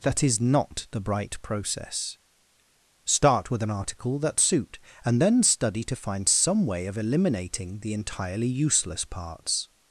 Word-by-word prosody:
That 140 +2 0
is 125 -5 +3
not 135 +4 0
the 115 - -6
bright 100 +1 -5
process. 105 -3 -5 0.9
Start - - +4
with 120 -3 -2
an 110 - -2
article 105 +6 -5
that 155 0 -1
suit - - +3 0.2
and 120 0 +1
then 235 +4 +5
study 115 - +4
to 130 - -5
find 100 -3 -7
some 185 +5 +5
way 90 - -4
of 100 +2 -8
eliminating 110 - -2
the 110 0 -7
entirely 100 +1 -5
useless 135 +2 +1
parts. 85 -3 -4
110 Hz, 150 wpm, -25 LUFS, 100-135 Hz, 0.9 s, then